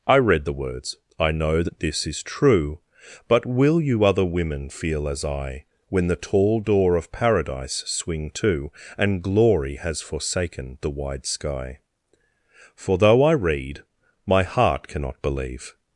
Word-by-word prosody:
I 130 - +8
read 100 - +4
the - - -3
words, 65 -3 -7 0.2
I 80 -1 +3
know 80 +1 0
that - - -6
this - - -2
is - - -5
true, 75 +3 +2 0.5
But 120 +1 +4
will 140 +6 +3
you 125 -9 +1
other 100 -1 +4
women 80 -6 -4
feel 75 -2 -4
as 70 -1 -5
I 70 -1 -6 0.2
When 90 -2 +1
the 90 - +1
tall 100 +6 +2
door 100 -4 +3
of 85 -1 -3
Paradise 65 0 -1
swing 75 -3 -4
to, 70 +1 -1 0.3
And 100 -3 0
glory 95 -8 +3
has - - -5
forsaken 70 -8 -5
the - - -3
wide 70 -2 -8
sky? 65 -3 -5 1.0
For 95 -1 -1
though 110 +7 +7
I 155 - +6
read, 70 - -1 0.4
my 95 0 +4
heart 95 - +1
cannot 70 -3 -8
believe. 65 -3 -6
80 Hz, 155 wpm, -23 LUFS, 70-100 Hz, 1.0 s, I